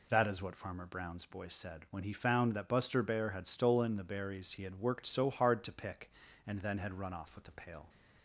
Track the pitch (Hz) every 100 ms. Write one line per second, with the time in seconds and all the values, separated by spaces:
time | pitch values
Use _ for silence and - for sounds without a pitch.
0 | _ 110 107 95 95 - 95 90 90 92
1 | 87 85 - 95 87 - 92 80 - 98
2 | 98 101 123 123 120 104 98 123 - 131
3 | 110 110 110 95 90 - 123 120 117 104
4 | 87 101 98 98 98 - 95 95 120 123
5 | - - 135 - 123 113 - - 104 -
6 | - - - - - 104 101 101 101 92
7 | 95 87 80 - - - - 82 - _
8 | _ -